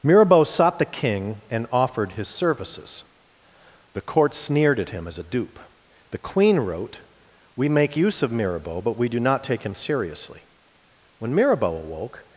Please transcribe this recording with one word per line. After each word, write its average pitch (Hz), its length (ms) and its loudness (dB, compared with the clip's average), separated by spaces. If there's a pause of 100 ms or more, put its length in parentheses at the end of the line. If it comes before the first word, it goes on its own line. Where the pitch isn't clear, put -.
Mirabeau 175 400 8
sought 175 360 2
the 156 60 2
King 104 560 -4 (100)
and 117 200 -4
offered 123 420 0
his 104 140 -8
services. - 760 -6 (920)
The 98 80 -6
court 147 320 2
sneered 147 460 0
at 90 100 -4
him 85 180 -10
as 82 120 -10
a 85 40 -10
dupe. 113 360 -6 (500)
The - 80 -8
Queen 196 420 2
wrote, 95 420 -6 (540)
"We 139 140 0
make 147 300 2
use 202 240 2
of 120 100 0
Mirabeau, 87 480 -4
but 104 180 -4
we 120 120 0
do 117 100 -2
not 127 240 0
take 120 220 -4
him 104 100 -6
seriously." - 680 -6 (760)
When 117 160 -4
Mirabeau 156 420 2
awoke 80 480 -10 (140)